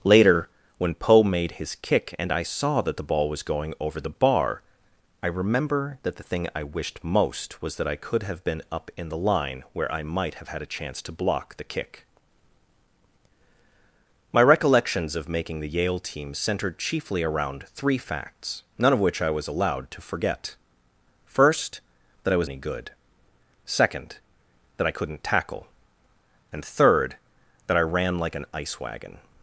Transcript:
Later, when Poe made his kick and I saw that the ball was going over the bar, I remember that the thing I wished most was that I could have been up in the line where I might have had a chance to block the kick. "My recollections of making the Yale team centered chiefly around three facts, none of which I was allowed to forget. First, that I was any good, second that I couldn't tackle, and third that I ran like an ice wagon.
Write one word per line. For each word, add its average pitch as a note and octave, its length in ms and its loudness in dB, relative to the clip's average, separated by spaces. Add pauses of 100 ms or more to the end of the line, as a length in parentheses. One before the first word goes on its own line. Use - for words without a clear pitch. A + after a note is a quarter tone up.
Later, G2+ 460 8 (280)
when E2+ 180 0
Poe A2+ 280 8
made F2 300 0
his - 220 -8
kick - 420 -2
and F2+ 140 -4
I E2 100 0
saw C#3+ 400 -2
that E2 160 -4
the - 60 -8
ball D2+ 260 0
was D2 140 -6
going D2+ 360 -4
over D#2 220 -4
the C#2 80 -6
bar, D#2 540 2 (580)
I - 60 -2
remember C3+ 760 -2
that - 140 -4
the - 80 -16
thing F2 340 -4
I D#2 80 -4
wished D2+ 400 -8
most F2 580 0
was D#2+ 140 -6
that D#2+ 120 -4
I D2 100 -4
could - 260 -4
have F#2 220 -8
been D#2+ 260 -2
up - 260 -8
in E2+ 120 -8
the D#2+ 80 -6
line D2+ 560 -2
where D#2+ 180 -2
I D#2 120 -4
might E2 320 -4
have - 140 -16
had D2+ 140 -8
a - 120 -10
chance C#2 260 -10
to - 100 -12
block E2 460 -2
the - 80 -12
kick. - 400 -8 (2250)
"My - 100 6
recollections B2 760 4
of D#2+ 100 -6
making E2 320 -4
the D2+ 160 -6
Yale F2+ 240 0
team C#2+ 340 -10
centered G2+ 460 -4
chiefly G2+ 460 -2
around D2 420 -2
three C3+ 300 0
facts, - 680 -10 (140)
none C3 160 4
of A2 80 2
which F2+ 200 2
I D#2+ 100 0
was D2+ 180 -4
allowed D2 420 -4
to - 100 -14
forget. - 540 -6 (680)
First, - 560 2 (420)
that F#2+ 100 2
I F2+ 60 4
was F2 100 0
any C2+ 140 -8
good, C2 340 -8 (720)
second - 520 0 (580)
that E2+ 100 0
I D#2+ 60 0
couldn't D2+ 320 -6
tackle, - 440 -2 (840)
and D#2 120 -8
third E2+ 520 4 (500)
that F2+ 100 2
I E2 160 2
ran F2+ 280 0
like E2 160 -4
an C#2+ 180 -6
ice D2+ 240 -8
wagon. G#1+ 400 -10 (240)